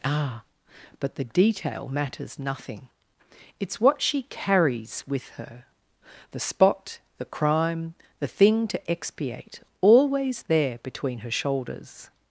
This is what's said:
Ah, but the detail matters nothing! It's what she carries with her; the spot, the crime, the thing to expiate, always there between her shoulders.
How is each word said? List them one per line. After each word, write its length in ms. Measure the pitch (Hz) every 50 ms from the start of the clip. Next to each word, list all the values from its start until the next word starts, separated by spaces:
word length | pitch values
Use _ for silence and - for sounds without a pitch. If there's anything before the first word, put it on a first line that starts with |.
| -
Ah, 380 | 135 147 151 147 131 117 110 - _ _ _ _ _ - - - - - _
but 160 | - 135 _
the 80 | - 131
detail 640 | 117 - 175 196 226 214 - - 143 113 101 117 117
matters 480 | 135 143 147 139 - - 139 113 -
nothing! 520 | - 135 139 135 - - - 113 92 131 - _ _ _ _ _ _ _ _ - - - - _ _
It's 220 | 202 180 - -
what 200 | 214 262 294 -
she 220 | - - - 277 247
carries 800 | _ - - - - 196 190 170 143 123 113 110 110 - - -
with 220 | - 139 131 - - -
her; 280 | - 113 - 123 123 - _ _ _ _ _ _ _ _ - - - - _
the 80 | - 127
spot, 600 | - - - _ 190 196 - - _ - - - _ _ _
the 80 | _ -
crime, 720 | _ - - 151 151 156 160 165 165 165 165 165 165 165 _ _ _ _ _
the 80 | -
thing 400 | - - - 202 214 220 226 226
to 240 | 208 - - _ -
expiate, 680 | 175 - - - _ - 156 127 117 - - - - - - _ _ _
always 600 | - 202 226 254 294 277 277 277 269 262 247 - -
there 340 | - 160 160 147 131 120 120 -
between 360 | 131 - - - 131 123 117
her 120 | 120 120
shoulders. 800 | - - - 143 139 135 123 120 - - - - - - - - _ _ _ _